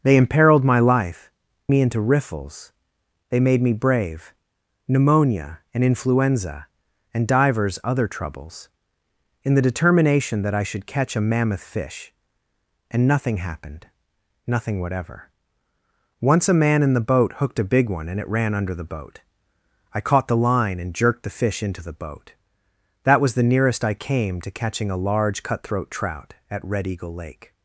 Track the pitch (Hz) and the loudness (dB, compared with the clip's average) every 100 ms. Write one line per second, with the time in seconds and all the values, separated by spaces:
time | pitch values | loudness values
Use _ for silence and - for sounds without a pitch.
0 | 135 135 127 151 156 151 131 123 120 123 | 6 6 6 6 6 6 4 4 4 2
1 | 90 82 - _ _ _ - 139 127 113 | 0 -10 -20 _ _ _ 0 2 2 0
2 | 107 143 - 76 69 - - _ _ _ | 0 0 0 -12 -12 -16 -20 _ _ _
3 | _ _ _ 123 127 127 123 110 131 123 | _ _ _ 0 2 2 2 0 0 0
4 | 92 80 - _ _ _ _ _ - 131 | -2 -8 -16 _ _ _ _ _ -2 2
5 | 139 156 143 98 73 80 _ 120 127 123 | 4 4 2 0 -6 -16 _ 0 0 2
6 | 127 127 135 131 90 73 - _ _ _ | 2 2 2 0 -4 -12 -18 _ _ _
7 | _ 117 113 131 139 110 101 - 117 131 | _ -4 0 2 2 2 -2 -4 -4 -2
8 | 107 - 78 67 80 - - _ _ _ | -2 -4 -10 -10 -16 -18 -20 _ _ _
9 | _ _ _ _ 135 135 127 123 170 175 | _ _ _ _ 2 2 2 2 4 4
10 | 151 143 - 107 101 104 101 147 - 143 | 4 2 0 -4 -2 -2 -4 -8 -8 -6
11 | 131 120 107 117 113 95 - 107 78 - | -4 -2 -2 0 -2 -4 -6 -8 -8 -12
12 | - _ _ _ _ _ _ _ _ 120 | -20 _ _ _ _ _ _ _ _ 0
13 | 123 147 123 107 90 80 73 78 - _ | 2 2 -2 -4 -6 -10 -14 -18 -20 _
14 | _ _ _ _ - 120 113 98 90 92 | _ _ _ _ -6 -4 -4 -6 -4 -6
15 | 85 58 - _ _ _ _ _ _ _ | -8 -16 -20 _ _ _ _ _ _ _
16 | _ _ 120 165 185 170 151 151 139 127 | _ _ 2 2 4 2 4 4 2 2
17 | 110 131 117 - 139 - 101 127 120 85 | 2 2 2 0 -4 -4 2 2 2 -4
18 | 80 95 - 110 110 104 95 87 80 80 | -6 -8 -4 -2 -2 -2 -4 -6 -8 -12
19 | 65 - _ _ _ _ _ _ _ 107 | -14 -20 _ _ _ _ _ _ _ -8
20 | - 139 - 117 120 123 107 90 90 85 | 2 0 2 0 2 0 0 -4 -8 0
21 | 117 117 101 - 117 - 104 92 85 78 | 0 0 -10 -2 -2 -2 -6 -6 -12 -12
22 | 80 71 - _ _ _ _ _ _ _ | -14 -14 -20 _ _ _ _ _ _ _
23 | 131 135 135 120 120 131 131 - 113 104 | 4 4 4 2 2 2 2 0 -4 -4
24 | - 135 101 90 95 - 113 - 107 92 | -4 -4 -2 -6 -10 -8 -8 -4 -4 -2
25 | 98 107 107 101 - 113 - 101 - - | -2 0 0 -4 -8 -8 -4 -6 -6 -8
26 | 95 76 - - _ 101 92 101 95 90 | -8 -8 -16 -20 _ -12 -6 -6 -6 -8
27 | 87 85 80 - - _ | -10 -12 -14 -16 -20 _